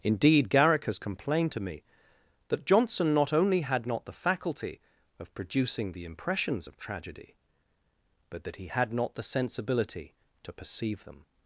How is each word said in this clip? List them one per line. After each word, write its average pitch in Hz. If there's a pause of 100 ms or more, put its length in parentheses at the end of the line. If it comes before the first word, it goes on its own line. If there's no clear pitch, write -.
Indeed 131
Garrick 151
has 107
complained 147
to -
me, 90 (680)
that -
Johnson 190
not 147
only 185
had 127
not 120
the -
faculty 170 (400)
of -
producing 113
the 85
impressions 107
of -
tragedy, - (960)
but 85
that -
he 92
had 113
not 120
the -
sensibility 120 (280)
to -
perceive -
them. 71 (180)